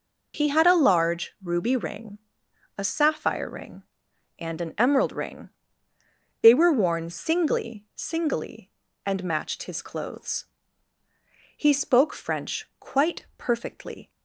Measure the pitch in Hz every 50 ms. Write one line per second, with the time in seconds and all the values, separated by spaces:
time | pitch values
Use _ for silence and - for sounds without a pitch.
0 | _ _ _ _ _ _ - - 294 294 277 311 320 349 370 349 285 220 180 170
1 | 165 170 170 170 - - _ _ 190 175 175 175 175 233 262 233 - - 53 50
2 | - - 202 - _ _ _ _ _ _ _ _ _ _ _ - 202 - - -
3 | 294 302 311 - - - - - - - - - - - - 190 190 _ _ _
4 | _ _ _ _ _ _ _ _ 170 165 165 160 170 165 - - 226 277 285 269
5 | 190 151 - 147 139 - - 76 - 185 _ _ _ _ _ _ _ _ _ _
6 | _ _ _ _ _ _ _ _ - 226 240 277 339 349 302 254 190 170 165 165
7 | 165 165 - - - - 330 349 349 269 170 143 - - - 202 _ _ _ -
8 | - - - 330 339 302 220 156 147 - - - - _ _ _ _ _ _ _
9 | _ 202 196 185 180 180 165 151 165 - - - - - 165 - - - - 160
10 | - - - - _ - - - - _ _ _ _ _ _ _ _ _ _ _
11 | _ _ _ _ _ _ _ _ _ _ _ _ - 294 277 - - _ 262 240
12 | 302 294 - - - - 160 147 147 - - - - _ _ _ - - - 262
13 | 302 339 330 - - _ _ _ - - 233 226 - - - _ - - - 196
14 | - _ _ _